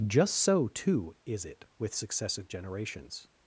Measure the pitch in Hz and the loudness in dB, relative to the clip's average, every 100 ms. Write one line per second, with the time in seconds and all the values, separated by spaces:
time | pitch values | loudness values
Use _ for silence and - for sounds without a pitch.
0 | 110 113 170 - - 190 117 - - 156 | 4 4 4 4 4 4 2 0 2 2
1 | 82 - - 107 82 - - _ 107 - | 0 -12 -6 -6 -6 -14 -20 _ -4 -4
2 | 104 - 101 - 92 92 92 95 107 - | -6 -4 -4 -6 -8 -10 -6 -6 -6 -8
3 | - - - _ | -14 -18 -18 _